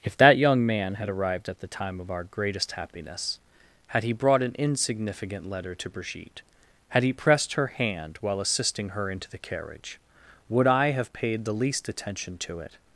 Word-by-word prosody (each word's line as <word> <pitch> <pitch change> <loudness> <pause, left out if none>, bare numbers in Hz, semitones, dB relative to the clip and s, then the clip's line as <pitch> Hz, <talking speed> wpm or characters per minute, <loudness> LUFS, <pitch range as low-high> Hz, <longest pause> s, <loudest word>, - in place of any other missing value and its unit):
If - - -6
that 135 0 +11
young 135 -4 +5
man 100 -4 0
had 105 -1 -6
arrived 95 -2 -2
at - - -8
the - - -11
time 95 -1 -7
of 90 +1 -12
our 90 -1 -5
greatest 100 +1 -2
happiness, - - -6 0.5
had 115 - 0
he 120 +1 0
brought 135 +3 +5
an 125 -1 -2
insignificant 110 -8 -2
letter 95 -2 -8
to - - -8
Brigitte, - - -11 0.5
had 125 - +4
he 130 0 +3
pressed 150 +2 +4
her 140 -2 +1
hand 90 -12 -3
while 100 -2 -2
assisting 100 +1 +1
her 100 0 -4
into 95 -1 -8
the - - -13
carriage, - - -10 0.5
would 125 +3 +4
I 135 +3 +6
have 125 -5 -3
paid 110 -1 -3
the 110 - -2
least 130 +5 -1
attention 95 -3 -7
to 85 -1 -7
it? 80 - -14
105 Hz, 190 wpm, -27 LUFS, 95-130 Hz, 0.5 s, that